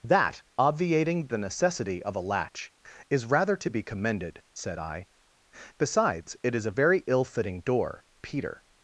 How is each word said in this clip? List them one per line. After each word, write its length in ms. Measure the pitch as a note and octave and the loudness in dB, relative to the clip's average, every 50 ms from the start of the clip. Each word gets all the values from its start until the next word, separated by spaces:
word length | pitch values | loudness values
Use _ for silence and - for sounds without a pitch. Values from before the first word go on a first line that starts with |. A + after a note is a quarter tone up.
| - | 4
"That, 380 | A#2 F3+ G3 C3+ E2 - - _ _ _ | 4 4 4 4 2 -2 -6 _ _ _
obviating 680 | - B2+ D3 D3+ D3+ F3+ F3 E3 D#3 D#3+ D#3+ E3+ F3 D3+ | 2 2 2 4 2 0 2 4 4 4 2 0 -2 -2
the 100 | B2+ A#2+ | -2 -4
necessity 640 | G#2+ G2+ F#2+ - - F3+ F3+ F3 - A2+ G2 F#2 F2 | -4 -4 -4 -2 0 0 0 2 0 -4 -4 -4 -4
of 140 | - G2+ G2 | -4 -4 -4
a 60 | G2 | -4
latch, 520 | F2+ F#2+ G2+ F#2+ D#2+ - - - - - _ _ _ - - - - _ | -2 0 0 -2 -2 -4 -8 -14 -16 -16 _ _ _ -20 -20 -20 -4 _
is 160 | C#3+ C3+ A2+ | -2 -2 2
rather 280 | A2+ C#3 D3+ F#3+ F#3+ G3 | 2 2 2 4 2 0
to 120 | F#3 - E3 | -2 -2 -4
be 140 | A#2 A2+ G2+ | -4 -4 -4
commended," 580 | - A2 G2 G2+ D#3+ G#2+ F#2+ F2 E2 - - _ _ | -4 -6 -2 0 0 0 -2 -4 -8 -10 -14 _ _
said 280 | _ - - G#2 F2 | _ -10 -8 -8 -8
I. 300 | E2 D#2+ D#2+ D#2 E2+ F#2+ _ _ _ _ _ _ _ _ _ - - - - _ | -6 -8 -8 -8 -10 -12 _ _ _ _ _ _ _ _ _ -20 -20 -20 -20 _
"Besides, 600 | _ D3+ - - A3 A3+ F3+ F2+ E2 D#2+ - - - | _ -2 2 2 2 2 2 0 -4 -10 -14 -14 -2
it 140 | - B2 A#2+ | -2 0 0
is 100 | A#2 G#2 | 0 -2
a 60 | A2 | -2
very 320 | F#2+ C3+ C#3 E3 F#3+ F#3 - | 0 2 4 4 4 2 2
ill 200 | - B2+ C3 C3 | 2 2 2 2
fitting 340 | - - B2 G#2+ G2+ F2+ F2+ | 0 -2 -2 -2 -2 -4 -4
door, 460 | - - B2 A#2+ F2+ C#2+ - - _ _ _ _ | -2 0 0 0 0 -2 -4 -10 _ _ _ _
Peter." 420 | - - - C#3+ F2 - G1+ - _ _ _ _ | -14 -6 -6 -6 -6 -6 -10 -12 _ _ _ _